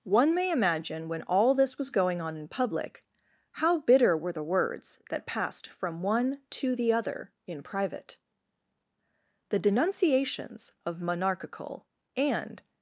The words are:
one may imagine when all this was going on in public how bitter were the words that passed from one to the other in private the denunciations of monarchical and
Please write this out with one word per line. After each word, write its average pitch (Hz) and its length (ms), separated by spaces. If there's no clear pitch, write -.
one 247 300
may 359 180
imagine 165 560
when 160 160
all 214 300
this 262 240
was 262 120
going 180 320
on 160 140
in 151 120
public - 580
how 330 240
bitter 247 360
were 165 160
the 156 120
words 165 560
that - 160
passed - 420
from 165 340
one 240 380
to 254 240
the 233 180
other - 380
in 151 160
private - 540
the 202 100
denunciations 262 1120
of 170 160
monarchical 175 840
and 254 460